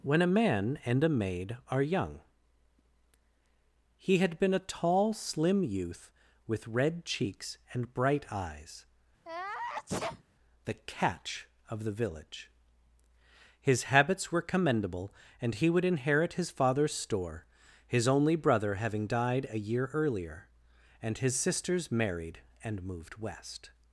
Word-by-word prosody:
When 150 +5 +4
a - - +4
man 170 - +3
and 125 +4 +2
a 165 - +6
maid 100 - -2
are 130 +1 +2
young! 110 - -2 1.7
He 190 - +3
had 175 -3 +1
been 195 -1 +4
a 190 -1 -1
tall 190 +6 +3
slim 185 -1 +1
youth, 90 - -5 0.4
with 110 0 -4
red 150 +9 0
cheeks 100 -10 -4
and 125 -1 -5
bright 135 +3 +2
eyes, 80 -9 -9 1.8
the - - -3
"catch" - - -4 0.2
of 110 -1 -7
the 110 - -2
village; 100 -9 -7 1.1
his 130 -3 +4
habits 170 +7 +5
were 170 0 0
commendable 105 - 0 0.3
and 115 -3 -2
he 165 +9 +4
would 180 +1 +3
inherit 160 -1 +3
his 180 -3 -2
father's 145 +3 +2
store, 85 - -4 0.4
his 120 -1 +2
only 145 +5 +5
brother 115 -11 +3
having 105 0 -3
died 125 +4 0
a 110 - -4
year 120 +6 -2
earlier 100 - -2 0.5
and 110 -1 -4
his 130 -1 +2
sisters 180 +1 +1
married 85 -8 -2 0.3
and 105 -5 -6
moved 90 -4 -11
West. - - -11
125 Hz, 130 wpm, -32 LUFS, 105-165 Hz, 1.8 s, a